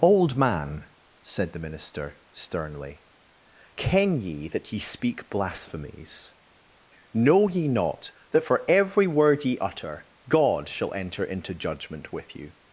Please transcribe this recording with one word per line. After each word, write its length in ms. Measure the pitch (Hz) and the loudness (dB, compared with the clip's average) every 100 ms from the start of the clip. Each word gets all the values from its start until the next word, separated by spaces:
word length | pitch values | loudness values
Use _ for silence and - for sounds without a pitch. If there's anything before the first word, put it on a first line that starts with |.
'Old 340 | 175 202 170 | 8 6 4
man,' 520 | 127 131 87 71 76 - _ _ _ | 4 2 2 -4 -10 -12 _ _ _
said 320 | - - 87 | -4 -2 -2
the 60 | 82 | -4
Minister, 580 | 80 78 - - 73 - _ | -10 -6 -6 -4 -8 -10 _
sternly, 720 | - - 87 76 73 69 73 _ _ _ _ _ _ - | -6 -4 -2 -6 -8 -12 -14 _ _ _ _ _ _ -18
'ken 460 | - - 190 202 156 | -6 0 2 2 0
ye 260 | 92 73 78 | -2 -6 -4
that 240 | 110 - | -6 -4
ye 80 | 104 | 0
speak 500 | - - 123 - - | 2 2 0 -4 -6
blasphemies. 1040 | 101 92 - - 80 71 - - - - - _ _ _ _ _ _ _ | -2 0 0 -2 -6 -10 -10 -4 -2 -2 -8 _ _ _ _ _ _ _
Know 360 | 113 123 190 208 | 2 4 6 4
ye 180 | 180 151 | 0 0
not 460 | 117 82 - - - _ | 0 0 -2 -8 -10 _
that 120 | 160 | 0
for 180 | - 123 - | 2 0 4
every 380 | 185 190 202 190 | 4 4 2 2
word 360 | 151 151 147 | 4 4 4
ye 140 | 135 123 | 0 -2
utter, 480 | 92 - 80 76 - _ - | -4 -6 -10 -12 -16 _ 0
God 400 | 160 139 80 76 | 2 4 0 -4
shall 240 | - 98 | -4 -4
enter 320 | 95 92 95 | -4 -6 -4
into 280 | 92 95 - | -4 -4 -8
judgment 600 | 85 85 80 - 78 - | -6 -4 -6 -10 -12 -10
with 200 | 80 - | -12 -12
you? 180 | - 73 _ _ | -14 -16 _ _